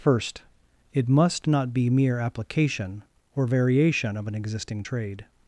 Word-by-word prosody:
First, 130 -7 +1 0.5
it 135 -3 +1
must 160 +6 +4
not 135 -5 +1
be 125 -1 +2
mere 130 -2 +3
application 115 - -2 0.3
or 135 -2 +1
variation 125 -2 +2
of 105 0 -8
an 110 - -6
existing 110 0 -6
trade. 105 -2 -7
125 Hz, 140 wpm, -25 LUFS, 110-135 Hz, 0.5 s, must